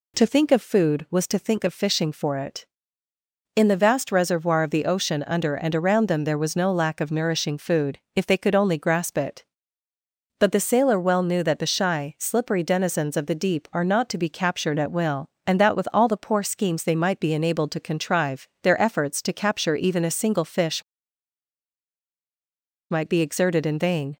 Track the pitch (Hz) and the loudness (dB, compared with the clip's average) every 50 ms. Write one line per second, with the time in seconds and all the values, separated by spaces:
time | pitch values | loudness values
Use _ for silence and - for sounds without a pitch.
0 | _ _ _ - 233 - - 285 311 294 277 214 - - - 202 170 151 147 147 | _ _ _ 2 2 4 4 2 4 4 2 2 2 2 2 4 4 4 2 0
1 | 156 _ - 180 180 - - 190 _ - 220 208 - 180 - - - 202 - - | -4 _ -2 -2 -2 0 -4 -4 _ -2 -2 0 -2 -4 -2 -2 -2 -2 0 0
2 | 175 151 151 - - 151 139 135 135 143 _ - - _ _ _ _ _ _ _ | -2 -4 -4 -4 -4 -4 -2 -4 -6 -8 _ -16 -18 _ _ _ _ _ _ _
3 | _ _ _ _ _ _ _ _ _ _ _ 220 220 208 202 180 202 214 247 269 | _ _ _ _ _ _ _ _ _ _ _ 2 4 4 4 4 4 2 2 2
4 | - - 208 180 180 175 180 165 160 175 165 160 160 151 165 156 - - 180 190 | -2 0 2 2 2 2 0 -2 0 0 2 2 2 2 0 0 0 0 0 -2
5 | - - 170 147 143 - 170 170 165 151 143 - - 160 165 160 165 185 208 226 | -2 -2 -2 -4 -2 -2 -2 -2 0 -2 -2 -2 -2 -2 -2 0 2 2 2 2
6 | 220 185 170 151 151 151 151 147 156 156 - 175 180 196 190 175 160 156 156 - | 2 2 0 0 0 -2 0 0 -2 -2 0 0 0 0 0 0 0 -2 -2 -4
7 | 160 147 156 156 160 165 160 - - 160 147 147 - - 175 160 147 139 143 - | -4 -2 -2 -2 0 -2 -2 -2 -2 -4 -6 -6 -2 0 0 0 0 -2 -6 -10
8 | _ _ _ 196 185 - 196 185 - 208 196 196 202 196 170 147 - 170 165 170 | _ _ _ -4 0 0 -2 0 2 2 2 2 2 2 0 0 0 0 0 0
9 | 170 - _ 156 139 - - - _ _ _ _ _ _ _ _ _ _ _ _ | -2 -4 _ -4 -4 -4 -8 -14 _ _ _ _ _ _ _ _ _ _ _ _
10 | _ _ _ _ _ _ _ _ 208 196 - 208 - - 240 247 277 269 226 185 | _ _ _ _ _ _ _ _ 0 2 2 0 0 2 2 2 4 4 2 2
11 | 175 185 180 180 180 175 175 180 165 165 147 - 160 - - - 202 180 170 151 | 2 2 2 2 2 0 0 0 0 0 0 0 -2 -4 -2 0 0 0 0 -2
12 | 143 160 - _ - - - 226 233 - 214 180 165 - 185 185 190 175 - 170 | -4 -8 -10 _ -8 -2 -2 -2 0 0 -2 -2 0 0 0 0 0 -2 -2 -2
13 | 151 147 - 165 147 147 170 156 - 190 175 147 _ - - 175 175 185 196 226 | -4 -2 -2 -4 -2 -2 -4 -2 -2 -2 -2 -2 _ -6 -4 -2 0 0 0 0
14 | 254 _ - 175 170 156 - - 185 175 180 - - 165 147 151 147 143 170 175 | 0 _ -4 -4 -4 -6 -4 -2 -2 -2 -2 -2 -4 -2 -2 -2 -2 -2 -2 -2
15 | 170 156 143 135 135 _ _ _ _ - 185 185 208 214 - - 180 - - 202 | -2 -2 -2 -4 -8 _ _ _ _ 0 2 4 4 4 2 0 -4 0 2 2
16 | 233 240 214 - - - 220 208 196 - - - 214 185 165 160 - 180 160 160 | 2 2 0 -4 -2 -2 -2 -2 -2 -4 -4 -2 -2 -2 -2 -2 -2 -2 0 0
17 | 165 185 196 _ - 156 156 151 160 165 165 165 151 151 - 165 - - 156 156 | 0 -2 -2 _ -2 -2 0 0 0 0 0 -2 -2 -4 -4 -10 -6 -6 -6 -6
18 | - - 190 170 156 139 135 - - _ _ _ - 185 175 - 202 226 - 170 | -4 -2 0 0 0 -2 -4 -8 -14 _ _ _ 0 2 4 4 2 0 2 -2
19 | 147 143 - - - - 170 - - 208 214 - - 165 156 - - 185 175 175 | -4 -2 -4 -4 -4 -4 -4 -2 -2 -2 -2 0 -2 -2 0 0 0 0 0 0
20 | 170 165 - - - 220 208 180 160 - - - 175 160 - - - _ _ _ | 0 0 -2 -2 0 0 0 0 -2 -2 -2 -2 -2 0 -2 -8 -10 _ _ _
21 | _ _ _ _ _ _ _ _ _ _ _ _ _ _ _ _ _ _ _ _ | _ _ _ _ _ _ _ _ _ _ _ _ _ _ _ _ _ _ _ _
22 | _ _ _ _ _ _ _ _ _ _ _ _ _ _ _ _ _ _ 170 160 | _ _ _ _ _ _ _ _ _ _ _ _ _ _ _ _ _ _ -4 -4
23 | 156 - 180 170 160 147 - - 180 185 170 160 147 156 151 151 - 180 180 160 | -2 0 0 0 0 0 0 0 0 2 2 0 0 0 -2 0 0 0 0 -2
24 | 139 139 143 | -4 -6 -8